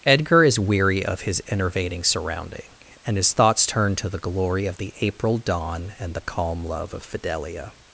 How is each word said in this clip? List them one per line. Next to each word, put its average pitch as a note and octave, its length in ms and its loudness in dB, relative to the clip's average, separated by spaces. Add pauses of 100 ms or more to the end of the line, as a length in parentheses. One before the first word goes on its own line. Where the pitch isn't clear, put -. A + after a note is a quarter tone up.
Edgar D3+ 400 6
is B2+ 140 6
weary G2 480 2
of F#2 160 -2
his - 280 -4
enervating F2+ 540 -2
surrounding, E2 680 -4 (360)
and G#2+ 120 0
his F#2+ 160 2
thoughts A2 340 4
turn G2+ 300 2
to A2 120 -4
the G2+ 80 -6
glory F#2+ 480 -2
of F#2 120 -4
the G2 220 -8
April A2 380 0
dawn F2 640 -4
and E2+ 160 -8
the - 60 -4
calm E2+ 440 -4
love E2 300 -6
of - 100 -10
Fidelia. E2 680 -8 (220)